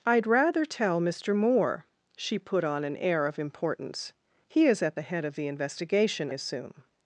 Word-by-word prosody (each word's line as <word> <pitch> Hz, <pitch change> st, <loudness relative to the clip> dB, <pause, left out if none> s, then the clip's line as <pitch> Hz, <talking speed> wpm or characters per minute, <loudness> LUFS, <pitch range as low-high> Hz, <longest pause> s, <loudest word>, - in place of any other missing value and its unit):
"I'd 235 Hz, -1 st, +4 dB
rather 310 Hz, +8 st, +4 dB
tell 200 Hz, -, 0 dB
Mister 175 Hz, +4 st, -1 dB
Moore," 230 Hz, +4 st, +3 dB, 0.3 s
she 215 Hz, -4 st, -3 dB
put 185 Hz, -1 st, -1 dB
on 145 Hz, -1 st, -1 dB
an 145 Hz, -1 st, -4 dB
air 165 Hz, -5 st, +1 dB
of 150 Hz, -, -7 dB
importance. 155 Hz, +2 st, -5 dB, 0.3 s
"He 320 Hz, 0 st, +5 dB
is 235 Hz, -9 st, +4 dB
at 155 Hz, -3 st, -1 dB
the -, -, -5 dB
head 170 Hz, 0 st, -4 dB
of 145 Hz, -1 st, -6 dB
the 150 Hz, -1 st, -4 dB
investigation, 160 Hz, +4 st, -1 dB
assume." 135 Hz, 0 st, -8 dB
175 Hz, 180 wpm, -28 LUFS, 150-220 Hz, 0.3 s, He